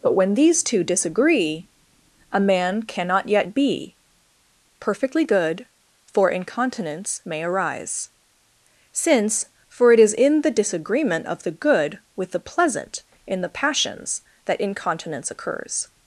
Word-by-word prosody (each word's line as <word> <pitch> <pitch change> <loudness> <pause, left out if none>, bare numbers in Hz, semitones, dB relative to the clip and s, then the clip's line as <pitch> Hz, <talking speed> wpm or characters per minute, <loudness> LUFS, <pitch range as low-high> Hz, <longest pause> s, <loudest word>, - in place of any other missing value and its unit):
But - - +2
when 190 +1 +3
these 325 +7 +5
two 215 - +1
disagree 175 - +1 0.6
a 195 - +1
man 195 +1 +1
cannot 190 -2 -1
yet 205 -3 +2
be 275 +2 -1 0.8
perfectly 265 +9 -1
good, 190 - 0 0.5
for 195 -3 +4
incontinence 185 -3 -4
may 160 -2 -6
arise; 185 +2 -3 0.8
since 225 - +2 0.2
for 240 -1 +5
it 230 - +8
is 215 -1 +8
in 290 +6 +4
the 310 -1 +1
disagreement 205 - -1
of 170 - -7
the 175 - -4
good 165 - +1 0.2
with 185 -1 -6
the 180 - -3
pleasant 350 - -2 0.2
in 190 -1 -4
the - - -3
passions 285 0 -1 0.2
that - - -1
incontinence 195 - -4
occurs. - - -5
205 Hz, 130 wpm, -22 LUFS, 180-275 Hz, 0.8 s, it